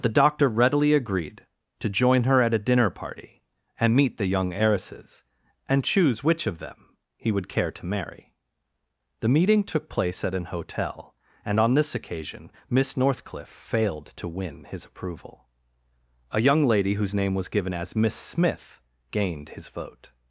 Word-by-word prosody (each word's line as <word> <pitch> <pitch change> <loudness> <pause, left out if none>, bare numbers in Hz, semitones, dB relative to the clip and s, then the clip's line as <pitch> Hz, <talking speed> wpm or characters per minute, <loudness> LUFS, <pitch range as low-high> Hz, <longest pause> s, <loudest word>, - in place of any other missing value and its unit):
The 115 - +2
doctor 150 +4 +4
readily 140 +6 +4
agreed 100 - -1 0.3
to - - -2
join 125 +5 +4
her 130 +1 +5
at 115 -1 +3
a 105 -2 -2
dinner 125 -3 +4
party - - -13 0.4
and 115 0 +3
meet 135 -1 +3
the 100 - -1
young 95 -1 0
heiresses, 105 0 -2 0.4
and 135 0 +2
choose 140 - +3
which 165 +2 +2
of 80 - -4
them - - -14 0.2
he 115 - -1
would 100 -3 -3
care - - -1
to - - -12
marry. 95 -2 -6 0.9
The 110 - +1
meeting 190 +10 +5
took 155 -5 -4
place 90 0 -2
at 95 - -2
an 90 -2 -3
hotel, 85 -1 -7 0.3
and 105 +1 +1
on 115 +3 +4
this 150 +1 +2
occasion 85 -9 -8 0.2
Miss 135 +2 +1
Northcliffe 135 0 -2
failed 100 -10 -3
to - - -7
win 85 -3 -8
his - - -9
approval. 85 -8 -12 0.8
A 110 - +1
young 140 +4 +5
lady 100 -4 +2
whose 100 -1 -2
name 100 -1 0
was 95 -1 -3
given 95 -3 -2
as 85 +3 -6
Miss 110 0 +2
Smith - - -2 0.3
gained 85 -8 -3
his - - -12
vote. - - -12
110 Hz, 170 wpm, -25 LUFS, 95-130 Hz, 0.9 s, her